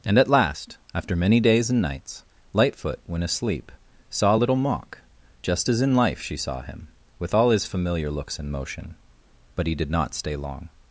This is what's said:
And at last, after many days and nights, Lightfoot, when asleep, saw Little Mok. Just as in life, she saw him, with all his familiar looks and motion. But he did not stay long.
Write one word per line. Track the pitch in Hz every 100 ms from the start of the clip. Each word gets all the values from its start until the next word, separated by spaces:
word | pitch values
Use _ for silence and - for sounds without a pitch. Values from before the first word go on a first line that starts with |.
And | 113 107
at | -
last, | 135 85 71 - - _
after | 87 -
many | 87 90 117
days | 113 113 120
and | 123
nights, | 80 69 - - _ _ _
Lightfoot, | 98 135 - - -
when | - 85
asleep, | 85 - 117 73 - - _ _ _
saw | - 101
Little | 110 120 131
Mok. | 139 107 - - _ _ - _
Just | - 87 -
as | 117
in | 135
life, | 127 117 -
she | - 73
saw | - 65
him, | 62 - - _ _ _
with | 87
all | 107 120
his | 107 -
familiar | 92 90 85 73
looks | 73 69 -
and | 73
motion. | 69 65 - 80 82 _ _ _ _ _
But | - 82
he |
did | 76 76
not | 85 -
stay | - 80 73
long. | 71 67 71 _ _